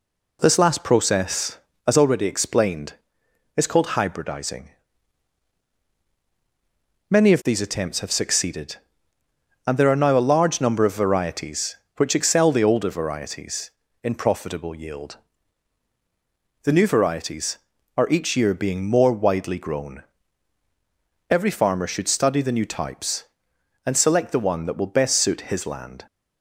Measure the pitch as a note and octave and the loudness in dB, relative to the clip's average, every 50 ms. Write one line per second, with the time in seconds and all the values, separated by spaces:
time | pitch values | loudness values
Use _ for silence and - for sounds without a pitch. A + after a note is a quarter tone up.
0 | _ _ _ _ _ _ _ _ - D#3 - - F3 E3+ D3 - - - B2 A2+ | _ _ _ _ _ _ _ _ 0 2 4 4 2 2 2 -2 0 2 2 2
1 | - - G#2 F#2+ F#2+ - - - - - - - _ _ _ _ _ - A#2 D3+ | 4 2 0 0 -2 -4 -6 -6 -6 -8 -10 -14 _ _ _ _ _ 2 4 4
2 | D3 C3+ B2+ G2+ G#2 F#2 - - - - - A#2+ A2 G2 F2 D#2 D2 - - _ | 4 4 2 0 -2 -4 -2 -4 -6 0 2 2 2 2 -2 -6 -10 -14 -16 _
3 | _ _ _ _ _ _ _ _ _ _ _ - D3+ - - E3+ D#3+ - - - | _ _ _ _ _ _ _ _ _ _ _ -2 -2 2 2 0 2 2 -2 -2
4 | G#2 F#2+ - E2+ D#2 - D2 C#2+ C#2+ - C2+ B1+ C#2 D2+ _ _ _ _ _ _ | -2 -2 -4 -8 -10 -10 -10 -8 -10 -10 -10 -12 -16 -20 _ _ _ _ _ _
5 | _ _ _ _ _ _ _ _ _ _ _ _ _ _ _ _ _ _ _ _ | _ _ _ _ _ _ _ _ _ _ _ _ _ _ _ _ _ _ _ _
6 | _ _ _ _ _ _ _ _ _ _ _ _ _ _ _ _ _ _ _ _ | _ _ _ _ _ _ _ _ _ _ _ _ _ _ _ _ _ _ _ _
7 | _ _ G3 G#3 G#3+ G#3 F3+ D3+ - C3 A2+ G2 G#2 - - G#2+ F#2+ F2 - - | _ _ 4 6 8 6 6 6 4 0 0 0 -2 -4 -4 -6 -6 -4 -6 -8
8 | - G2 - - - - - - - F2+ D#2+ D#2+ D2 - - - _ _ _ _ | -6 -4 -4 -4 -2 0 0 0 0 -2 -6 -8 -12 -12 -16 -18 _ _ _ _
9 | _ _ _ _ _ _ _ _ _ _ _ _ _ - B2+ C3 C#3 C#3 C3+ C#3 | _ _ _ _ _ _ _ _ _ _ _ _ _ -2 0 2 4 4 4 4
10 | D3 C#3+ C3+ B2+ B2 C3 D3 D#3+ E3+ E3 - - C3 A#2+ A2+ G#2+ A2 G#2 F#2+ G#2 | 2 4 4 4 4 4 4 4 2 0 0 0 0 0 2 2 2 2 2 0
11 | G#2 F#2+ G2 F#2 F2+ E2+ - - - D2+ D2+ - - - - _ _ _ _ - | 0 2 2 0 0 -4 -6 -8 -12 -10 -8 -8 -8 -8 -10 _ _ _ _ -2
12 | C#3+ C#3 - D3+ - - - F3 D#3+ E3 C#3 A#2+ G#2+ G#2+ A2+ A#2 G#2 F#2 E2+ F2 | 0 0 0 -2 0 2 2 4 4 4 4 4 4 4 2 2 -2 -4 -4 -4
13 | D#2+ D#2 D2+ D2+ C#2+ C#2 - - D2 D2+ - - - - _ _ _ _ _ _ | -6 -6 -6 -8 -10 -12 -14 -16 -12 -12 -12 -12 -12 -14 _ _ _ _ _ _
14 | - A#2+ A#2 - - A#2 G2 - - F#2+ F#2 E2 E2 E2 D#2+ D#2 D#2+ D#2 D2+ C#2+ | -8 -8 -6 0 0 0 0 0 -4 -10 -10 -8 -8 -10 -10 -10 -12 -12 -10 -12
15 | D2 C#2+ - _ _ _ _ _ _ _ _ _ _ _ _ _ _ _ _ _ | -12 -14 -16 _ _ _ _ _ _ _ _ _ _ _ _ _ _ _ _ _
16 | _ _ _ _ _ _ _ _ _ _ _ _ _ C#3+ D3 E3 G#3 G#3 - A2+ | _ _ _ _ _ _ _ _ _ _ _ _ _ 2 4 4 4 4 4 2
17 | G2+ E2+ E2 D#2+ - - D#2 D#2 - - - _ _ _ _ _ _ _ _ - | 2 2 0 -4 -8 -10 -10 -8 -8 -8 -8 _ _ _ _ _ _ _ _ 0
18 | B2 - D3 F3 E3+ - - B2+ A#2 G2+ F#2+ F2 G#2 G2 F#2 F#2 F#2+ G2+ A#2 B2 | 2 2 2 0 0 -2 0 2 2 2 0 0 -2 -2 -2 -2 -2 0 4 4
19 | B2+ B2+ A#2+ G#2 G#2 G2+ F#2+ F#2+ F#2 F2+ F#2 F2 - E2 D2+ D2 C#2+ C#2+ C2+ C#2 | 4 4 2 2 0 2 2 0 -2 -4 -8 -6 -6 -8 -8 -8 -8 -12 -16 -20
20 | - _ _ _ _ _ _ _ _ _ _ _ _ _ _ _ _ _ _ _ | -20 _ _ _ _ _ _ _ _ _ _ _ _ _ _ _ _ _ _ _
21 | _ _ _ _ _ _ F3 F3 G3 G#3+ - - A#2 G2 F#2 F2+ F2+ - - - | _ _ _ _ _ _ -2 0 0 -2 0 2 0 0 2 0 -4 -4 -6 -6
22 | F#2 - - - C#3+ C3+ C3 C#3+ C3+ C3 B2 A#2 G#2+ - - - D#2 C2+ B1+ _ | -4 -4 -2 0 0 0 0 0 -2 -2 -2 -2 -4 -4 -6 -8 -8 -8 -8 _
23 | - - - - - _ _ _ _ _ _ _ _ _ _ _ _ C3 C3+ - | -8 -8 -8 -8 -10 _ _ _ _ _ _ _ _ _ _ _ _ -4 0 2
24 | - D#3 D#3+ F3+ - - - C3 A2 F#2+ F2 E2 D#2+ F2 - F2 G2 F#2+ _ C3 | 2 4 2 2 0 0 -4 0 0 0 -2 -2 -4 -6 -4 -4 -6 0 _ 0
25 | C3+ - - - - G2+ F2 - - - G2+ F2+ - D2+ C#2+ C2 B1 B1 B1+ B1+ | 2 2 0 0 0 0 -2 -4 -4 -6 -6 -6 -6 -8 -10 -10 -14 -16 -18 -20
26 | - _ _ _ _ _ _ _ | -20 _ _ _ _ _ _ _